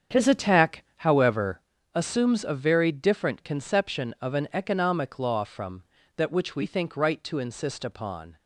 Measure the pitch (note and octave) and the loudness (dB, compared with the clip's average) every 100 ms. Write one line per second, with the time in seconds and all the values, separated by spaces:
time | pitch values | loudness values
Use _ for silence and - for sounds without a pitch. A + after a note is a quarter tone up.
0 | _ B3+ A#3 C4+ - F3+ D#3+ - _ _ | _ 2 4 2 6 6 6 2 _ _
1 | D#3+ C#3+ B2 A2 G2 F2+ _ _ _ E3+ | 2 4 4 2 -4 -6 _ _ _ -6
2 | E3 A#3+ A#3+ A3+ - C#3 D3+ E3 E3 C#3 | -2 0 2 0 -2 -2 2 4 2 2
3 | F#3+ G#3 D#3+ A2+ - D3 - G3+ - - | 0 0 -2 -4 -6 -6 0 0 0 -6
4 | A#2+ - B2+ C#3+ D3 F3+ F#3+ F#3+ F3+ F3 | -6 -6 -4 -4 -4 -6 -4 0 0 0
5 | C3+ - B2+ A2 G#2 - F#2+ F#2 _ _ | -4 -4 -2 -2 -4 -8 -10 -12 _ _
6 | _ - D#3+ F3 F3+ C#3+ F#3 G3 E3+ - | _ -4 -2 -2 -4 -6 -4 -4 -6 0
7 | D#3 D3+ - D3+ B2 - C#3+ - B2 - | 0 0 -6 -6 -6 -6 -8 -6 -10 -8
8 | G#2+ F2 E2 E2 | -10 -10 -14 -20